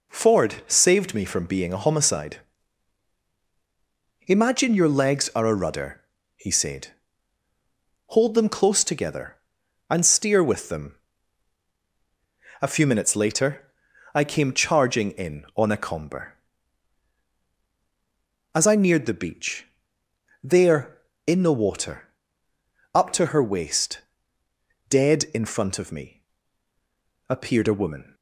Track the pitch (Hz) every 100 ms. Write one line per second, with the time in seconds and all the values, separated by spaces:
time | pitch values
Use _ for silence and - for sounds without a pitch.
0 | _ - 226 220 113 - - - 185 196
1 | 185 107 92 98 87 95 87 92 151 156
2 | 147 80 76 - _ _ _ _ _ _
3 | _ _ _ _ _ _ _ _ _ _
4 | _ _ - 196 233 254 262 208 160 139
5 | 135 139 - 117 113 104 82 76 69 -
6 | _ _ _ _ 101 - 76 69 - _
7 | _ _ _ _ _ _ _ _ _ _
8 | _ 226 226 226 214 - 196 202 - 151
9 | 85 71 - _ _ _ _ _ _ 170
10 | 165 - 220 202 151 95 - 78 73 _
11 | _ _ _ _ _ _ _ _ _ _
12 | _ _ _ _ - - 139 - 147 110
13 | - 104 107 - 135 143 _ _ _ _
14 | - 147 143 - 135 - - 160 127 123
15 | 101 - 87 73 - - 107 104 - 82
16 | 76 65 - _ _ _ _ _ _ _
17 | _ _ _ _ _ _ _ _ _ _
18 | _ _ _ _ _ 156 202 214 185 165
19 | 120 - 87 - - - - _ _ _
20 | _ _ _ _ 135 180 180 156 - _
21 | _ _ - 175 175 131 101 - - 71
22 | _ _ _ _ _ _ _ _ _ 170
23 | - - 165 151 117 95 78 - - -
24 | _ _ _ _ _ _ _ _ _ 135
25 | 139 151 - 117 107 - 98 90 92 78
26 | 65 _ _ _ _ _ _ _ _ _
27 | _ _ _ 131 - 123 107 101 90 71
28 | - _